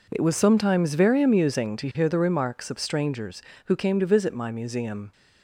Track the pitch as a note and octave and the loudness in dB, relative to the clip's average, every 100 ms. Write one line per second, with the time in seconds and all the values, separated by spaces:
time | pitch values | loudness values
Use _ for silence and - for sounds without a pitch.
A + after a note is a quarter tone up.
0 | _ - D#3+ D#3 G3+ A3 G3+ F3+ E3 D3 | _ -4 -2 2 4 4 4 2 0 2
1 | G3 C4+ C#4 G#3 D3+ C3 A2 A2 C#3 D3 | 4 4 4 4 2 0 -4 -4 -6 -2
2 | D#3+ E3+ F3 E3 B2+ A#2+ - C3+ - D3+ | 0 2 0 0 -2 -4 -12 -10 -4 -2
3 | D3 B2 G#2 - - - - F#3 F#3+ G3 | -2 -4 -8 -12 -20 -20 -4 -2 0 0
4 | F#3 G#3 F#3+ A#2+ A#2 A2+ A#2 A#2+ A#2 G#2 | 2 2 2 -4 -6 -6 -6 -6 -6 -8
5 | G2+ _ _ _ | -12 _ _ _